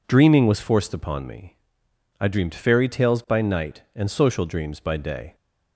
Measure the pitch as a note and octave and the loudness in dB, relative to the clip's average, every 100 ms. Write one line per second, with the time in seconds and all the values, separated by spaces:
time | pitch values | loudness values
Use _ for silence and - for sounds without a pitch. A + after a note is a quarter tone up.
0 | - B2+ D#3 D3+ A2+ G#2 - A2 - E2+ | 4 6 8 6 4 0 0 0 0 -10
1 | - C#2+ C2 - F2+ _ _ _ _ _ | -8 -8 -10 -16 -20 _ _ _ _ _
2 | _ _ G2+ G2+ E2+ - B2 A#2+ B2+ - | _ _ -4 -2 -4 -4 0 2 0 -2
3 | B2 A#2+ - A2+ G#2+ F2+ D#2 - _ - | 0 0 -2 -2 0 -2 -6 -12 _ -8
4 | G2+ - C#3 - E2 E2+ D2+ D2+ E2 D#2 | -6 0 0 0 -4 -4 -8 -8 -6 -6
5 | D2 C2+ A#1 _ _ _ _ | -6 -10 -12 _ _ _ _